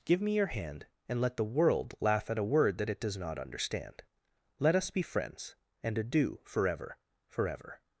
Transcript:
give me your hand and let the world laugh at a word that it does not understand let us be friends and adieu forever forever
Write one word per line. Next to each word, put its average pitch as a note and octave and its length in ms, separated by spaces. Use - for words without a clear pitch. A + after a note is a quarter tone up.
give F3+ 160
me G#3 140
your G#3 120
hand D2+ 400
and A#2+ 140
let B2 160
the A2+ 60
world A2+ 560
laugh G#2+ 300
at A2 100
a G#2 40
word A2 340
that G#2 120
it G#2 120
does G2+ 160
not D#2+ 220
understand C2 600
let D#3 180
us F#3 140
be F#3 140
friends - 520
and A2+ 120
adieu A2+ 480
forever F2+ 540
forever - 540